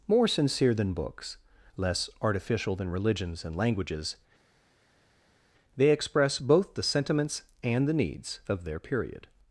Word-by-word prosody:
More 225 +2 +6
sincere 140 - +3
than 105 -4 -1
books, - - -8 0.4
less 90 -2 -1
artificial 95 - -1
than 95 -1 -5
religions 90 -3 -2
and 80 -1 -8
languages, 95 -7 -2 1.6
they 135 +3 +6
express 145 -2 +3
both 150 +8 +4
the - - -5
sentiments 150 +1 +1 0.2
and 125 +4 +1
the 155 - +2
needs 140 -6 -3
of 95 -4 -3
their 80 0 -6
period. - - -5
120 Hz, 135 wpm, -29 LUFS, 95-145 Hz, 1.6 s, More